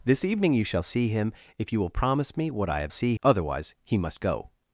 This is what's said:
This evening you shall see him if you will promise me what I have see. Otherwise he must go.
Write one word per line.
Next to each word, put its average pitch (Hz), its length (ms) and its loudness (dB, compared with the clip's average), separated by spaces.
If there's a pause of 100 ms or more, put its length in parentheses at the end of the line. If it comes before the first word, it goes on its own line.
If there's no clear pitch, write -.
This 135 220 2
evening 190 280 2
you 113 100 4
shall 90 200 0
see 120 260 0
him 107 220 0 (280)
if 110 120 -4
you 110 80 0
will 87 120 0
promise 135 440 0
me 160 140 -2
what 104 200 -2
I 73 120 0
have 73 120 -4
see. 120 320 0
Otherwise 78 600 0
he - 140 -2
must 82 240 -2
go. 78 320 -4 (240)